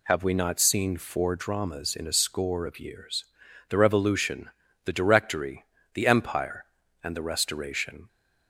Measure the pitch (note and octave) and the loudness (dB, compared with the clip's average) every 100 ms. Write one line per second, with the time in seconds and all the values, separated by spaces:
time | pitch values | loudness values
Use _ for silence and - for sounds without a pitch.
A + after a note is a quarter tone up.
0 | - F2+ F#2 F#2 F2 F2 - G#2+ F#2+ F2+ | 2 0 2 0 0 2 2 2 -2 -4
1 | - - F2+ F2+ - G#2 G2 C#2+ C#2+ - | -6 -2 -2 -2 -4 -4 -4 -6 -8 -8
2 | D#2+ - - - F#2 F2 E2 - D2 - | -4 -2 -2 -2 -2 -2 -6 -8 -14 -14
3 | - - - _ - - _ F#2+ G#2 G#2 | -10 -10 -10 _ -20 -20 _ 6 6 6
4 | G2+ G2 - C2+ - _ _ _ - F2 | 2 0 -2 -6 -12 _ _ _ -6 0
5 | F#2 A2 - D#2+ C#2 C2 _ _ _ - | 6 6 4 -6 -6 -10 _ _ _ 0
6 | A#2+ A#2+ - C#2+ C#2 - - _ _ _ | 6 4 4 -4 -4 -10 -16 _ _ _
7 | E2 E2 D#2+ D#2 - D2+ C#2+ C#2 - D2 | -10 -6 -6 -4 -4 -4 -6 -6 -6 -10
8 | F#2+ _ _ _ | -20 _ _ _